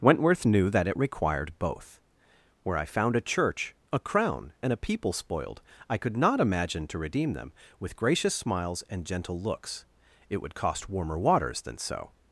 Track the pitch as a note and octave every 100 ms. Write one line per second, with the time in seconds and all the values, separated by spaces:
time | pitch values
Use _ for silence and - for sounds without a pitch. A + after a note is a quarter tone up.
0 | A#2 D#3 D#3+ F3+ A2+ G#2 F#2+ G2+ F2 -
1 | C#3 - D#2 D2 D2+ - E2+ C2 - -
2 | _ _ _ _ _ _ F#2+ E2 D#2+ A2
3 | A2+ A#2 - - C3 - - _ _ C3+
4 | - G3+ A3 C2+ A1 _ C3 A#2 - A3
5 | G2+ - - E2 G1+ - _ - - A2
6 | B2 A2 F3 C4+ B2+ F2+ F2 F2 D2+ E2+
7 | D#2 C3+ D#3 C#2+ A#1 - - _ G2 -
8 | A#2 F3 G3+ - - F#2 F2 F2+ - F#2+
9 | D#2+ F2+ F2 F2 G#2 E2 - - - _
10 | _ _ _ G2+ - - F#2 - - F#2+
11 | D#2+ D#2+ A#2+ F3 C2 - - A1+ - G1+
12 | G1+ _ _